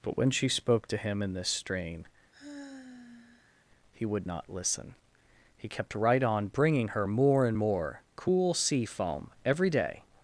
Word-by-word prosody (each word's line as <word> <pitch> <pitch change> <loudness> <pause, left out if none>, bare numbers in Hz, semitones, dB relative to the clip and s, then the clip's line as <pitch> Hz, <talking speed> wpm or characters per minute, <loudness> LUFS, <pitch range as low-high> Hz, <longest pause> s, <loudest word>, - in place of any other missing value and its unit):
But - - -6
when 130 - +3
she 135 0 +2
spoke 120 -3 +2
to 110 - -2
him 105 -1 -4
in 100 -2 -4
this 90 0 -3
strain, 85 -3 -4 1.8
he 115 - -6
would 105 -3 -3
not 85 -3 -8
listen; 90 -1 -2 0.6
he - - -11
kept - - -7
right 120 +5 +4
on 105 -4 +1
bringing 135 -1 +2
her 105 -2 -2
more 135 +5 +4
and 110 -2 0
more 105 -2 -2
cool 180 0 +2
sea 150 -7 +2
foam 105 - -6 0.2
every 180 +9 +3
day. - - -1
110 Hz, 160 wpm, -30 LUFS, 100-135 Hz, 1.8 s, right